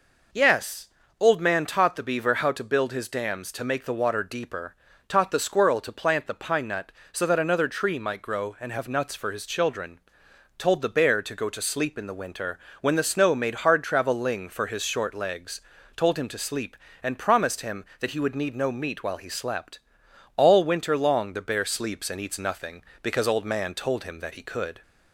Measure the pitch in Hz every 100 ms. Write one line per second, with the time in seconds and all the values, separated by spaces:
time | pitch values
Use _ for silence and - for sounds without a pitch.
0 | _ _ _ - 269 143 - - - _
1 | _ _ 220 196 170 170 151 190 180 -
2 | 127 123 117 120 147 135 113 139 131 127
3 | 113 131 113 95 92 - 123 135 131 117
4 | 120 113 95 123 117 90 87 _ _ _
5 | _ 196 185 147 - 196 190 117 - -
6 | 160 156 - - - 165 117 98 - _
7 | - - 170 165 160 175 147 - 202 151
8 | 107 104 - 104 104 104 123 113 123 135
9 | 143 - 107 101 - - 170 113 85 85
10 | _ _ _ - _ - 180 185 123 151
11 | 156 107 - 107 107 107 - 143 151 -
12 | 101 95 92 - 92 87 - - 139 160
13 | 151 185 196 131 117 113 160 165 - 143
14 | 131 120 123 110 90 - 101 104 - 127
15 | 110 101 98 87 87 - _ - - -
16 | 165 160 123 107 - 143 104 - - -
17 | 127 127 - 233 143 - 120 101 - -
18 | 127 143 143 131 147 120 135 120 147 117
19 | 104 92 95 - 123 101 - - _ _
20 | _ - - - 151 196 160 170 156 151
21 | 143 135 101 101 98 107 98 - 113 95
22 | - 92 101 - 95 92 82 87 _ -
23 | 117 123 113 110 104 107 92 - 131 123
24 | 90 82 85 85 - 123 85 - _ _
25 | _